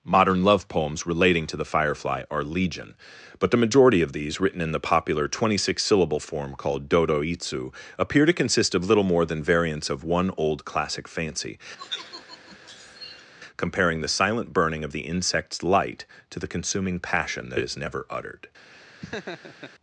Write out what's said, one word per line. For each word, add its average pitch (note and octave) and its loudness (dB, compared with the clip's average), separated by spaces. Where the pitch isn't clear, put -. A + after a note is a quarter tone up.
Modern F#2 4
love G2+ 6
poems D#2 -2
relating E2+ 2
to D#2 -8
the D2+ -4
firefly C#2+ -2
are D2 -2
legion; D#2 -4
but F#2 2
the A#2+ 4
majority B2 8
of D2 0
these, D2+ -6
written - 0
in D#2+ -2
the D#2 -2
popular D#2 0
twenty A2 0
six - -2
syllable E2 4
form C#2+ -8
called C#2+ -4
dodoitsu D#2 0
appear - 4
to E3+ 4
consist B2 0
of F2+ 2
little G#2 4
more E2+ 4
than D#2 -4
variants D#2+ 0
of C#2 -6
one F2 0
old D#2 -2
classic D2 -6
fancy, C#2+ -8
comparing E2+ 0
the D2 -4
silent G2+ 0
burning D#2+ 2
of D2 -6
the D#2+ -8
insect's E2+ -4
light E2+ 0
to - -12
the - -6
consuming F#2 -4
passion B1 -4
that B1 -4
is - -4
never C2+ -8
uttered. - -12